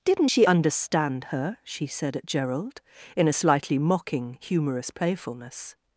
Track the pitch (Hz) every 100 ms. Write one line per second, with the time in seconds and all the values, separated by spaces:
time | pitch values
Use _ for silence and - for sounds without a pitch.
0 | - 381 277 - 180 175 156 - - 165
1 | 147 131 - 139 147 233 - - 147 -
2 | 147 131 - 151 131 131 226 - _ -
3 | - - 156 - 170 143 - 135 156 185
4 | - 131 123 123 - 175 147 127 - -
5 | 170 185 - 120 120 - - - _